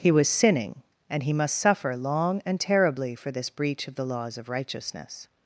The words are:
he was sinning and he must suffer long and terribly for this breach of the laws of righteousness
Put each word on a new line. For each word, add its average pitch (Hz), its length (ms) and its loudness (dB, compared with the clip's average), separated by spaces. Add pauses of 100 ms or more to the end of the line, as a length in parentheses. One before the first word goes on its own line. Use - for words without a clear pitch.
he 175 100 6
was 151 160 6
sinning 151 540 2 (300)
and 151 100 -4
he 143 120 0
must 151 260 0
suffer 190 360 2
long 156 480 -2
and 185 160 -2
terribly 151 540 2
for 120 160 -10
this 127 220 -6
breach 143 360 -4
of 135 60 -14
the 131 120 -6
laws 120 300 -6
of 117 140 -12
righteousness - 760 -10 (180)